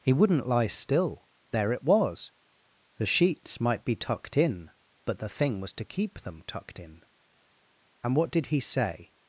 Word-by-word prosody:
"He 130 Hz, -, +4 dB
wouldn't 160 Hz, -, +4 dB
lie 120 Hz, -2 st, +3 dB
still: -, -, +1 dB, 0.2 s
there 110 Hz, -1 st, 0 dB
it 125 Hz, -, -3 dB
was. 195 Hz, +9 st, +2 dB, 0.7 s
The -, -, -2 dB
sheets 175 Hz, -3 st, +3 dB
might 120 Hz, -2 st, 0 dB
be 120 Hz, -, 0 dB
tucked -, -, -5 dB
in, 130 Hz, -, +1 dB, 0.3 s
but -, -, -4 dB
the 110 Hz, -, -6 dB
thing 125 Hz, -4 st, -1 dB
was 95 Hz, -, -6 dB
to 115 Hz, -, -8 dB
keep 205 Hz, -, -5 dB
them 80 Hz, -3 st, -13 dB
tucked -, -, -10 dB
in." 80 Hz, -1 st, -17 dB, 1.0 s
"And 125 Hz, +2 st, 0 dB
what 165 Hz, +2 st, +2 dB
did 165 Hz, -4 st, 0 dB
he 150 Hz, -2 st, 0 dB
say?" -, -, 0 dB
125 Hz, 175 wpm, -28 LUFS, 105-155 Hz, 1.0 s, He